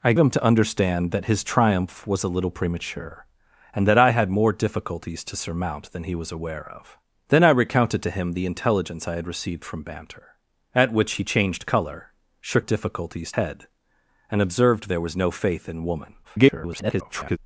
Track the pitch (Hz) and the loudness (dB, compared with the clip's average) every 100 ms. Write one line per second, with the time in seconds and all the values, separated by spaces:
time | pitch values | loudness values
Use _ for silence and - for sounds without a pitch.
0 | 127 113 143 - 117 113 104 - 92 87 | 4 4 4 4 4 4 2 0 0 0
1 | 87 98 95 107 - - 113 92 92 - | -2 -2 0 -2 0 2 4 2 -2 -8
2 | - 95 95 90 90 - 90 85 - - | -4 -2 -2 -2 -4 -2 -4 -4 -8 -12
3 | - - - _ _ _ _ 104 98 107 | -14 -16 -20 _ _ _ _ 0 4 6
4 | 127 117 101 98 110 101 107 - - 85 | 6 4 0 2 2 2 -2 -2 -6 -10
5 | - 82 - 98 - 85 87 76 - 90 | -8 -12 -10 -10 -6 -4 -4 -6 -12 -10
6 | 82 85 82 82 82 78 - - - - | -6 -6 -6 -8 -8 -10 -12 -18 -20 -20
7 | _ _ _ 147 170 127 113 127 117 101 | _ _ _ 6 6 6 4 2 2 0
8 | - 95 87 87 90 87 123 104 85 82 | -4 -4 -4 -2 -4 -2 0 0 -2 -8
9 | - 85 85 85 95 82 - 82 76 78 | -6 -6 -6 -8 -8 -8 -10 -12 -10 -14
10 | 73 - _ _ _ _ _ 127 127 110 | -16 -20 _ _ _ _ _ 2 2 2
11 | 107 - - 117 98 87 - - 76 73 | 0 -2 -2 0 0 -2 -2 -2 -2 -10
12 | - _ _ _ - 120 - 107 - - | -16 _ _ _ 0 0 0 -2 -2 -6
13 | 85 85 82 - 85 - - _ _ _ | -8 -8 -6 -4 -4 -6 -18 _ _ _
14 | _ _ _ 104 98 87 123 110 101 87 | _ _ _ 0 0 4 4 4 0 -2
15 | 85 85 90 - 101 85 - 82 82 82 | -2 0 0 0 -2 -2 -8 -8 -4 -6
16 | - - _ - 135 - 85 82 104 95 | -8 -20 _ 4 4 4 -8 -6 -4 -4
17 | - - 73 85 | -4 -12 -4 -4